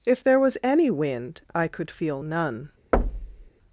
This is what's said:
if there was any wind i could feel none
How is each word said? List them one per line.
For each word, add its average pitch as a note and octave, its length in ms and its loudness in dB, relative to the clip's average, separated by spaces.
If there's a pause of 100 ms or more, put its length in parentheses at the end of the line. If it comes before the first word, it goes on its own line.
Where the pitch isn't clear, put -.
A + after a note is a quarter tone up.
if B3 180 2
there C4 180 6
was C4+ 240 2
any C#4+ 260 4
wind C#3 520 -4 (120)
i E3 140 0
could E3 220 -8
feel D3 320 -6
none D3+ 500 -4 (1040)